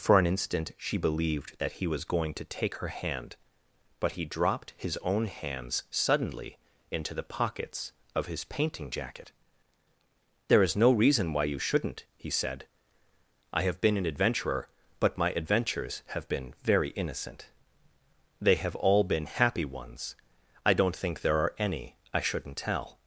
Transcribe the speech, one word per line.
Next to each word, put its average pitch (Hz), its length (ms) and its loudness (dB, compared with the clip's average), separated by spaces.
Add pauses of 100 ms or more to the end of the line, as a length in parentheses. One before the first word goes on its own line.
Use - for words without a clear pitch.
For 104 160 6
an 95 80 6
instant 87 540 -2
she - 180 -4
believed 80 640 0
that 71 140 -2
he - 120 -4
was 80 200 -2
going 80 280 0
to - 220 -10
take - 220 -2
her 90 100 -6
hand; 65 480 -6 (640)
but 85 140 0
he 85 120 -4
dropped 87 540 -2
his 85 240 -4
own 104 240 0
hands 67 640 -6
suddenly 82 680 -2 (320)
into 80 240 -4
the 76 160 -6
pockets - 640 -6 (220)
of 80 140 0
his 85 160 -6
painting 110 480 -4
jacket. - 400 -10 (1120)
"There 110 160 8
is 92 140 2
no 117 160 8
reason 110 400 4
why 73 140 0
you 73 120 -2
shouldn't," - 460 -2 (120)
he - 140 -8
said. 67 360 -6 (880)
"I 90 120 0
have 90 160 -2
been 107 180 4
an 92 80 0
adventurer, 80 640 0 (320)
but - 180 2
my 87 140 2
adventures 87 760 -2
have - 180 -6
been 69 340 -4
very 95 280 2
innocent. - 600 -6 (880)
They 98 140 8
have 87 220 0
all 101 260 6
been 82 240 0
happy 117 380 0
ones; 62 500 -10 (500)
I 104 100 4
don't 92 220 2
think 85 260 -4
there 78 180 2
are - 180 -2
any 80 380 -4 (180)
I 85 60 2
shouldn't - 380 -6
tell. - 380 -4 (100)